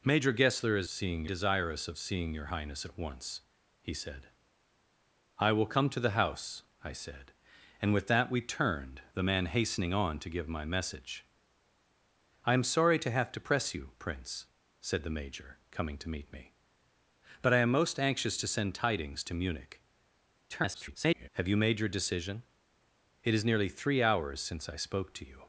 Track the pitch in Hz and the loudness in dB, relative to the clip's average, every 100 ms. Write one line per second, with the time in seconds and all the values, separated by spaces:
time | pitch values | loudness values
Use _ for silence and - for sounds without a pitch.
0 | 131 156 135 117 131 - 117 104 90 - | 4 4 4 6 4 4 2 2 0 -4
1 | 92 85 80 90 98 98 85 78 - 76 | -2 -2 -2 0 2 2 0 -4 -6 -8
2 | - 95 82 78 73 82 73 67 - - | -4 -2 -2 -4 -4 -6 -6 -8 -10 -6
3 | 80 64 - - _ _ _ _ - - | -8 -8 -12 -12 _ _ _ _ -8 -8
4 | - 69 - _ _ _ _ _ _ _ | -8 -12 -18 _ _ _ _ _ _ _
5 | _ _ _ - 104 107 107 139 139 - | _ _ _ 2 4 4 2 2 2 2
6 | 117 107 90 71 - - _ _ 80 67 | 2 2 2 0 -10 -12 _ _ -10 -10
7 | - 69 67 _ _ - - _ 104 104 | -12 -14 -18 _ _ -20 -20 _ 4 4
8 | - 117 123 123 120 - 135 76 67 64 | 6 4 4 0 -2 -2 0 0 -6 -14
9 | - - 92 95 87 120 110 - 87 98 | -8 0 2 2 2 0 0 0 0 2
10 | 92 76 - 87 76 78 76 92 87 76 | 0 -2 -4 -4 -4 -6 -2 -2 -2 -8
11 | - - _ _ _ _ _ _ _ _ | -12 -14 _ _ _ _ _ _ _ _
12 | _ _ _ _ - 127 120 - 170 160 | _ _ _ _ 2 4 4 4 4 4
13 | 131 120 120 - - 143 - 78 69 - | 2 0 -2 -6 0 0 2 -6 -10 -8
14 | 92 69 64 - - _ _ _ - 87 | -6 -6 -8 -12 -14 _ _ _ -4 -2
15 | 76 78 69 - 67 - _ - 80 71 | -2 -6 -6 -12 -16 -20 _ -6 -6 -6
16 | 82 76 71 - - _ _ _ _ _ | -8 -8 -10 -16 -18 _ _ _ _ _
17 | _ _ - - 127 123 120 131 165 - | _ _ -20 -2 4 4 6 4 2 0
18 | 135 127 113 - 104 - 98 - 117 104 | 0 0 -2 -2 -2 0 -2 0 0 0
19 | 73 71 - 85 92 76 - - _ _ | -2 -8 -6 -2 -2 -2 -8 -20 _ _
20 | _ _ _ _ _ - - - - - | _ _ _ _ _ -4 -4 -4 -14 0
21 | 160 - - - 90 104 110 107 107 98 | 2 2 -2 -4 2 4 4 2 0 -2
22 | - 90 87 104 - _ _ _ _ _ | -2 -2 -4 -8 -12 _ _ _ _ _
23 | _ _ 120 110 110 110 98 - 143 139 | _ _ 0 2 4 2 0 -2 0 2
24 | 113 101 71 69 - 82 - 78 - 98 | 4 2 0 -6 -6 -8 -8 -8 -4 -4
25 | 92 - - - | -4 -10 -16 -16